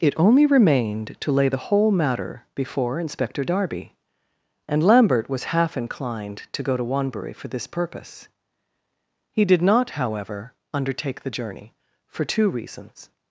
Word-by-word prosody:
It 150 -4 +3
only 240 - +7
remained 130 - +3
to 150 - -2
lay 140 0 +4
the 135 0 -1
whole 210 +1 +4
matter 135 -9 -2
before 130 +1 -3
Inspector 140 -5 -4
Darby, 185 +5 -3 0.7
and 150 +1 +1
Lambert 205 - +6
was 135 +4 -4
half 165 -3 +1
inclined 115 -4 -7
to - - -4
go 130 -2 0
to 125 - -2
Wanbury 135 -1 -4
for - - -11
this 125 - -6
purpose. 175 0 -7 1.0
He 215 -2 +3
did 185 -3 +5
not, 235 +7 +4
however, 110 -3 -5 0.2
undertake 135 -1 -3
the 135 - -5
journey, 110 -2 -8 0.3
for - - -4
two 215 -1 +2
reasons. 120 - -10
140 Hz, 150 wpm, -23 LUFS, 120-175 Hz, 1.0 s, only